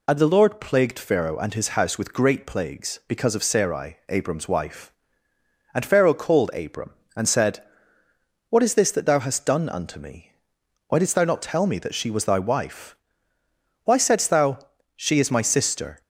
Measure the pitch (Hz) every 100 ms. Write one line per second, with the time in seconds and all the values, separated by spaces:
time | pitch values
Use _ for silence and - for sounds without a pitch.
0 | - 143 151 185 208 - - 131 127 -
1 | - 95 80 80 104 104 - - 87 -
2 | 98 - 131 131 - 104 80 71 - -
3 | _ 117 127 101 - 113 95 71 73 -
4 | - 95 90 80 - 85 76 - - _
5 | _ _ _ _ _ _ _ 127 - 202
6 | 185 143 - 156 110 - 76 - - _
7 | _ - 110 - 107 - - _ _ _
8 | _ _ _ _ _ 233 240 214 185 -
9 | - 143 131 - - 147 165 90 82 76
10 | 71 82 _ _ _ _ _ _ _ 160
11 | 185 - 170 160 - 160 196 95 - -
12 | 120 107 104 95 98 131 82 - - _
13 | _ _ _ _ _ _ _ _ - 254
14 | - 214 - 160 143 131 _ _ _ -
15 | - 151 135 120 110 143 - - 71 73